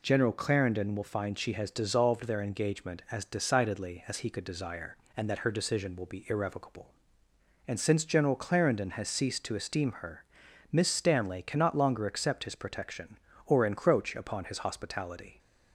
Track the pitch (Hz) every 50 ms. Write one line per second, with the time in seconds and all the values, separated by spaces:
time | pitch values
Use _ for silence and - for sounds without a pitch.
0 | - - 135 135 131 117 - - - - 143 143 135 120 107 107 98 101 104 101
1 | 101 - - 107 101 104 101 - - 120 98 104 104 98 _ - 110 101 107 120
2 | 120 120 120 110 120 113 110 104 101 101 95 - 107 101 98 - - 92 90 -
3 | - - 120 107 95 _ - 101 - - 139 127 120 107 98 95 95 90 90 85
4 | - - 101 - - 113 - 104 92 - 90 82 92 85 87 87 80 - - _
5 | _ _ _ - 110 107 104 - - 117 104 107 - - 117 107 95 95 90 92
6 | 92 - - 95 - - 110 104 98 95 - - - - _ - - - _ _
7 | _ _ _ _ _ _ _ _ _ _ _ _ _ - 123 101 - - 156 160
8 | 160 - - 160 147 143 131 - - - 175 180 170 147 117 101 101 92 - -
9 | 101 - - - 139 127 - - - - 113 101 - - - 151 147 127 - -
10 | - 85 85 - - _ _ - - - - - - _ - 156 180 - - -
11 | - 175 156 127 104 92 90 92 - - - 143 165 165 - 147 139 135 123 107
12 | 107 98 - - - 151 127 - - 107 - _ - - - - 95 - - -
13 | 85 - 107 _ _ _ - - - - 151 131 113 104 101 - - 175 151 107
14 | - - - - - - - 101 87 - 101 - - 98 - - - - - 101
15 | 92 87 87 90 95 95 - _ _ _ _ _ _ _